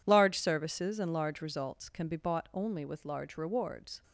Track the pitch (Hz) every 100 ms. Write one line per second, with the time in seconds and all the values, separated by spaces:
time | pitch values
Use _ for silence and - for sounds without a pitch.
0 | - 208 196 180 - 156 160 - 180 214
1 | 175 165 151 143 156 147 135 - - -
2 | 165 160 175 165 - 180 214 180 143 156
3 | 147 143 143 - 160 240 214 58 - -
4 | _